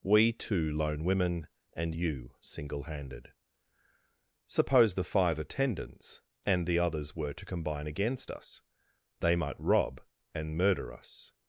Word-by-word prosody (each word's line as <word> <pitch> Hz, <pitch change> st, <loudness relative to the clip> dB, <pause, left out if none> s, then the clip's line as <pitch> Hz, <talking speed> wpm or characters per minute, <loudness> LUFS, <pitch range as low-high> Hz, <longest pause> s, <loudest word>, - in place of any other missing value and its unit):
We 105 Hz, +3 st, +6 dB
two 80 Hz, -9 st, 0 dB
lone 75 Hz, 0 st, 0 dB
women 90 Hz, -3 st, +1 dB, 0.3 s
and 85 Hz, 0 st, -2 dB
you, 80 Hz, -7 st, -3 dB
single 70 Hz, -1 st, -4 dB
handed. 70 Hz, -4 st, -8 dB, 1.2 s
Suppose 120 Hz, -7 st, +5 dB
the 90 Hz, -, 0 dB
five 90 Hz, -3 st, +2 dB
attendants 125 Hz, -, -3 dB, 0.2 s
and 90 Hz, -3 st, +2 dB
the 85 Hz, -1 st, +3 dB
others 80 Hz, -4 st, 0 dB
were 75 Hz, -3 st, -2 dB
to -, -, -11 dB
combine 75 Hz, -4 st, -3 dB
against 100 Hz, -, -1 dB
us? -, -, -7 dB, 0.6 s
They 85 Hz, 0 st, +4 dB
might 85 Hz, -, -2 dB
rob -, -, +2 dB, 0.3 s
and 80 Hz, 0 st, -3 dB
murder 95 Hz, -6 st, +2 dB
us." -, -, -9 dB
85 Hz, 135 wpm, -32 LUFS, 75-95 Hz, 1.2 s, We